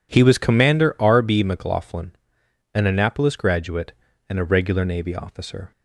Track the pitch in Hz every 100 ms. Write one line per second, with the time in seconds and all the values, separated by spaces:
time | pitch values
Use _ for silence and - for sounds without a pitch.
0 | _ 135 127 123 - 117 135 156 160 -
1 | 107 120 110 107 95 90 - 87 - 87
2 | 90 _ _ _ _ _ _ 107 101 95
3 | 107 - 143 - 101 87 82 85 82 _
4 | _ _ _ 98 85 95 92 92 92 87
5 | 87 87 - - - 98 95 _